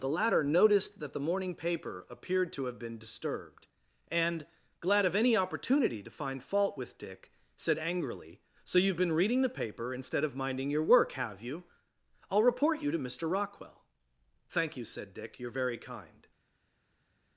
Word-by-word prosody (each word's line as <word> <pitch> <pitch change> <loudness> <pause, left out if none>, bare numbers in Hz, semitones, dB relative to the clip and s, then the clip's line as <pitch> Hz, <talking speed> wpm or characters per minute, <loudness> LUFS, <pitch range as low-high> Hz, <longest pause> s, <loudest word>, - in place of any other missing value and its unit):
The 135 - -2
latter 190 +4 +3
noticed 195 +7 +4
that 150 -2 -7
the - - -4
morning 180 +5 -1
paper 165 - -4
appeared 185 +8 -1
to 135 - -3
have 125 -1 -6
been 115 -1 -7
disturbed, 110 +1 -5 0.4
and, 170 -2 0 0.3
glad 200 +3 +4
of 180 - +2
any 225 +3 +5
opportunity 190 - +1
to - - -13
find 135 -2 -6
fault 200 +8 +1
with 125 -1 -8
Dick, 95 - -13 0.2
said, - - +3
angrily, 145 - -4 0.2
"So - - +3
you've 190 0 +4
been 180 -1 +2
reading 210 +11 +3
the 255 -1 0
paper 115 +3 -4
instead 130 +4 -1
of 150 - -1
minding 135 +1 -2
your 150 +2 +1
work, 245 +8 +6
have 115 -6 -5
you? 145 +9 -7 0.7
I'll 205 +2 +5
report 295 +6 +3
you 290 - -1
to 165 - +1
Mister 125 +5 -3
Rockwell." 200 +3 -4 0.6
"Thank 165 -3 -1
you," 120 - -6
said 100 -2 -4
Dick, 110 - -11
"you're 125 +1 -7
very 125 -2 -1
kind. - - -13
160 Hz, 175 wpm, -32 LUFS, 125-195 Hz, 0.7 s, work